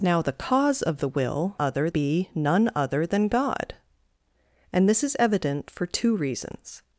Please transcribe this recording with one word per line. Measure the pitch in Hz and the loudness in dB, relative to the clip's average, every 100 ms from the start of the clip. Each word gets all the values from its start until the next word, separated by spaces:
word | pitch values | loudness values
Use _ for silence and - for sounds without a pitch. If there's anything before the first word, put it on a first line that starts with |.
Now | 180 170 | 2 2
the | 151 | 0
cause | - - 262 285 269 | -6 0 2 2 0
of | - 147 | -2 -2
the | 139 | -2
will | 139 127 143 180 - | 0 -2 -2 -4 -2
other | 143 139 160 | -2 0 0
be | 160 143 165 185 | 0 0 0 -2
none | 160 147 175 226 | -2 2 4 2
other | 151 135 151 170 | 0 0 -2 0
than | 202 208 | 0 2
God. | 240 277 - - - _ _ _ _ _ _ _ _ _ | 0 0 -4 -6 -10 _ _ _ _ _ _ _ _ _
And | 180 190 | 2 4
this | 226 | 4
is | 285 - | 0 0
evident | 233 202 143 143 - | 2 2 0 -4 -6
for | - 175 | -8 -6
two | - 233 214 | 0 0 0
reasons. | 139 117 - - - - _ | -2 -4 -8 -14 -18 -20 _